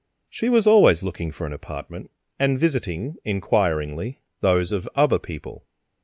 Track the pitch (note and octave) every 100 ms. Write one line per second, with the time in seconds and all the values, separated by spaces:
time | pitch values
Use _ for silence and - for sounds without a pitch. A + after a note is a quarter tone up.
0 | _ _ _ - A#3 A#3 G3+ A3 C#3+ E2
1 | F#2 - E2 - D#2 D2 - C#2+ - F2
2 | - _ _ _ C#3 C3 D#3+ C3+ - E2
3 | B2 E3 - G2 - A2 F#2 D#2 D2 D2+
4 | G#2+ - _ _ G2 F2+ E2+ G2 F2 -
5 | C#3+ F#2 - D#2 - G#1+ _ _ _ _